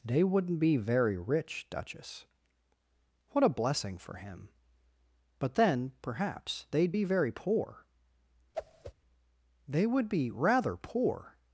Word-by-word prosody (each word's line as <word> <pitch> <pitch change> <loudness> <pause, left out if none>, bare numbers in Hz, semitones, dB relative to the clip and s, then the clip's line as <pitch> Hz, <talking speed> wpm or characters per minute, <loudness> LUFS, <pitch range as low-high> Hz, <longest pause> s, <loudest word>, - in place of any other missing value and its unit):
"They 125 +9 +3
wouldn't 185 -3 +1
be 160 -2 +4
very 115 -2 +1
rich, 150 - -3
Duchess." - - -10 1.0
"What 285 - +2
a 260 - +8
blessing 115 - -2
for 85 - -15
him! 95 +1 -15 0.9
But 135 - -3
then, 135 - +3
perhaps, 185 +10 -5
they'd 165 +4 +2
be 210 +2 0
very 185 -11 +1
poor." - - -3 1.8
"They 160 +9 +2
would 245 -2 +1
be 145 - 0
rather 180 - +2
poor." 240 +1 -3
155 Hz, 120 wpm, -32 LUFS, 120-195 Hz, 1.8 s, a